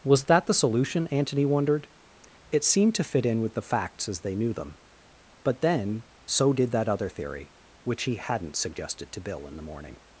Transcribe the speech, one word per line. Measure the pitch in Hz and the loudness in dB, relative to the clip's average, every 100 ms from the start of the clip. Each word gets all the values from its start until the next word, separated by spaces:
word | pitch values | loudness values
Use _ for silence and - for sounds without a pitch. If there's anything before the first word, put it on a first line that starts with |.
Was | 135 139 | 6 4
that | - 170 - | 6 4 4
the | |
solution, | 202 135 113 - 175 165 | 2 4 2 0 -2 0
Antony | 139 139 143 | -2 0 0
wondered. | 143 143 143 151 - - - - - - - | 2 2 2 0 -2 -20 -20 -20 -20 -20 -2
It | 151 | 0
seemed | - 196 214 | 2 4 4
to | 220 | 2
fit | 160 135 | 0 2
in | 120 113 | 2 2
with | 110 | 0
the | - | -4
facts | - 117 92 - - | -2 -2 -2 -6 -6
as | 92 | -4
they | 101 | -4
knew | 98 117 | -2 -2
them; | - 71 76 - - - - - - | -4 -8 -14 -20 -20 -20 -20 -20 -4
but | 139 123 | -2 0
then, | 160 165 101 107 - - | 0 2 -2 -6 -8 -20
so | - - 139 | -6 2 2
did | 131 123 | 4 2
that | 113 110 | 2 0
other | 101 98 | -2 -4
theory | - 71 69 73 - - - | -6 -8 -10 -14 -20 -20 -10
which | 123 117 | -6 -4
he | - | -2
hadn't | 110 - 117 82 | -4 -4 -4 -4
suggested | - 90 80 80 - - | -6 -6 -6 -10 -10 -12
to | - | -10
Bill | 90 80 71 | -10 -10 -10
in | |
the | 76 | -12
morning. | 78 76 73 - - - | -12 -12 -14 -18 -20 -20